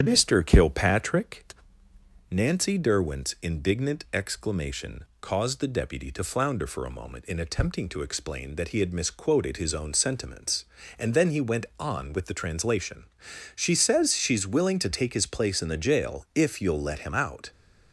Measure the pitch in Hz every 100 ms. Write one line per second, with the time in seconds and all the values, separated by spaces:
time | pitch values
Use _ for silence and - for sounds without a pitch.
0 | 156 240 - 104 80 101 80 - 92 104
1 | - 175 - - - - - - - -
2 | - - _ 90 120 180 - 202 123 101
3 | 82 69 65 - 85 80 90 110 139 151
4 | - 95 101 - 107 98 71 - - 62
5 | - _ - 98 123 135 139 123 65 65
6 | 65 - 92 123 139 120 78 - 64 60
7 | 60 60 - 85 82 - 175 170 101 76
8 | 71 - - 67 67 78 85 110 92 87
9 | 80 - - 147 73 - 80 78 76 71
10 | - 135 65 - - - - - - -
11 | 110 120 180 151 120 117 - - 151 80
12 | 67 85 - - 87 80 113 110 - -
13 | - _ - - - - - 170 - 285
14 | 330 - - 113 92 127 185 190 101 -
15 | 123 117 - - 107 95 82 78 85 143
16 | 62 69 - - 156 - 95 76 73 76
17 | - 101 113 62 - _ _ _ _